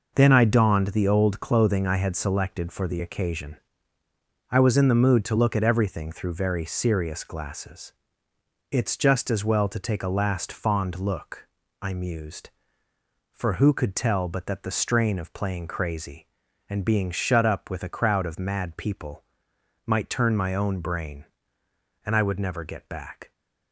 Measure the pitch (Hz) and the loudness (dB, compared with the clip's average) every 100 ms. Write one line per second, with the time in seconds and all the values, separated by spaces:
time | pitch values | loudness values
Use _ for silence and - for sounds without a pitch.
0 | _ - 139 131 113 117 110 101 95 107 | _ 4 8 8 8 6 4 4 2 0
1 | 98 104 107 92 - 120 110 98 95 95 | 2 4 2 0 0 2 4 2 0 0
2 | 95 87 104 98 92 - 85 - 92 87 | -2 -2 -2 -2 -2 -4 -8 -4 -4 -4
3 | 87 - 87 80 76 76 _ _ _ _ | -6 -4 -4 -4 -8 -14 _ _ _ _
4 | _ _ _ _ _ 131 131 123 139 120 | _ _ _ _ _ 4 6 6 4 6
5 | 127 123 - 113 117 110 110 117 104 90 | 6 4 2 2 2 2 2 2 0 -2
6 | 80 - 90 85 92 90 80 - 120 101 | -8 -6 -6 -2 -2 -2 -4 -2 0 0
7 | 85 76 - 82 73 76 73 73 - _ | -2 -8 -10 -10 -8 -12 -16 -18 -20 _
8 | _ _ _ _ _ _ _ 131 113 - | _ _ _ _ _ _ _ -4 -2 0
9 | 139 131 - 110 107 107 101 101 - 104 | 2 2 0 -2 2 2 0 -2 -4 -2
10 | 92 98 101 92 - - 113 101 92 90 | -2 0 0 -2 -8 -4 -2 0 -2 -4
11 | 101 82 - - - _ _ _ 98 92 | -4 -4 -8 -20 -20 _ _ _ -8 -6
12 | 90 80 78 - - _ _ _ _ _ | -6 -6 -10 -14 -20 _ _ _ _ _
13 | _ _ _ _ 113 87 143 139 113 - | _ _ _ _ -2 4 4 4 -2 0
14 | 123 98 90 90 - 98 95 - - 117 | 0 0 -2 -6 -6 -6 -6 -6 0 2
15 | 113 95 82 - 98 90 82 - 90 80 | 2 -2 -6 -6 -6 -6 -8 -4 -4 -4
16 | - 73 _ _ _ _ _ 101 92 107 | -10 -16 _ _ _ _ _ -4 0 0
17 | 92 - - 120 113 98 - 90 90 - | 0 -4 2 2 2 0 -4 -8 -8 -2
18 | 113 101 87 82 92 98 90 - 113 98 | 0 0 -2 -4 -4 -4 -6 -6 -8 -6
19 | 73 73 _ _ _ _ _ _ - 110 | -10 -14 _ _ _ _ _ _ -4 -2
20 | 95 - 117 107 92 95 101 95 85 87 | -2 -2 0 2 0 0 -2 -2 -4 -4
21 | 78 71 - _ _ _ _ _ _ _ | -6 -12 -18 _ _ _ _ _ _ _
22 | - 110 101 95 95 87 80 82 _ 80 | -2 0 0 0 -4 -4 -8 -12 _ -12
23 | 69 - - _ _ _ _ | -12 -16 -20 _ _ _ _